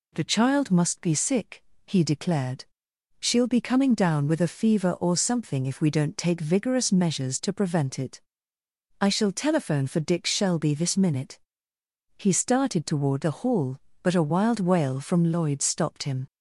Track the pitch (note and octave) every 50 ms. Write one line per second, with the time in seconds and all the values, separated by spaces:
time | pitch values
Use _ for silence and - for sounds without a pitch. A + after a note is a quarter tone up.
0 | _ _ _ - D#3 - - G3+ A3+ C4 C#4 C#4+ C#4 - F#3 F3 F3 - - _
1 | - F3+ D#3 - - - C#4 A3+ - _ - - _ - - _ _ - - F#3+
2 | D#3+ D3+ D3+ - - F#3 E3+ C#3+ C3 B2+ B2+ - - _ _ _ _ _ _ _
3 | _ _ _ _ - - - A#3+ B3 A3+ B3+ A#3 - - A#3+ C4 C#4 C4+ A3+ -
4 | G3 E3+ D#3 D3 C#3+ C#3+ E3 D#3 F3 E3 - - - A3 A3 G3+ F#3 F3+ F3 -
5 | F3+ F3 F3 D#3+ - - B3 B3 A3 - D3 C3+ C3 C3+ C3 - D#3+ D#3 D3 D#3
6 | D3 D3+ - - - F3 F3 E3+ E3 D3 F3+ G3+ - B3+ B3+ B3+ A#3 - G3 F3+
7 | F3+ E3 C#3+ - C3 B2+ C3 - - - F#3 - G#3 F3 E3+ E3+ C#3+ C3 - -
8 | C3 - - - _ _ _ _ _ _ _ _ _ _ _ _ _ _ _ _
9 | G3 G3 G3 - A3 G3+ F#3 - - D4+ D#4 D4 - - D#3 C#3+ C3+ C3 - F3
10 | D3 - F3 E3 - - - - G#3 F#3 F3 D#3 D#3+ D3+ D3 C#3+ F3 E3+ - G3
11 | F#3+ F3+ C#3+ B2+ C3+ - - _ _ _ _ _ _ _ _ _ _ _ _ _
12 | _ _ _ _ - G3+ E3+ - - - B3 C4 C#4 B3+ - F#3 - - E3 C#3+
13 | C#3+ C#3 C3+ C3+ - E3 C#3+ - - B3+ B3+ F#3+ C#3 B2+ C3 - _ - - _
14 | - F#3 E3+ F#3 D#3+ D3 E3 F3+ G#3 A#3 A#3+ G3+ F#3 E3+ F#3 F3 D3 C3 C3 C3+
15 | C#3 - F#3 F3 E3+ E3 E3 F3 E3 D3 C#3+ C3+ - - - - E3 - _ _
16 | - C#3+ C3 C3 C3 - _ _